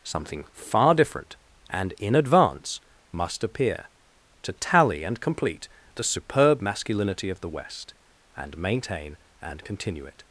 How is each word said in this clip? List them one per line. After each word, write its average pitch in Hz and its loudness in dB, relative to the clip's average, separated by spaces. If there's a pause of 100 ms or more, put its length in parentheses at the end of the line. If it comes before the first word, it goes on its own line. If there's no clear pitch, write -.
Something 76 -6
far 131 4
different - 0 (320)
and 95 -4
in 104 0
advance 135 4 (320)
must 85 -4
appear, 110 -2 (580)
to - -8
tally 113 4
and 110 -4
complete - -4 (280)
the - -6
superb 143 2
masculinity 101 -2
of 92 -6
the 90 -6
west, - -12 (420)
and 71 -10
maintain 87 -4 (240)
and 76 -10
continue 87 -6
it. 67 -16 (160)